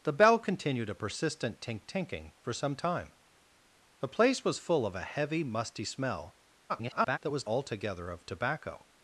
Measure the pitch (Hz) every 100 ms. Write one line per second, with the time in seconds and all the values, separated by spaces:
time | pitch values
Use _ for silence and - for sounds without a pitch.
0 | - 143 214 226 220 185 151 127 107 98
1 | 104 - 160 - 123 - - 107 - 196
2 | 180 87 78 - - 117 143 139 170 160
3 | 73 - _ _ _ _ _ _ _ _
4 | 131 - 247 254 196 139 - 165 107 92
5 | - - 147 160 143 110 113 - 113 -
6 | 131 90 82 - _ _ _ - 120 -
7 | - 139 151 143 107 120 135 107 107 90
8 | 87 87 - 95 123 151 - 78 - _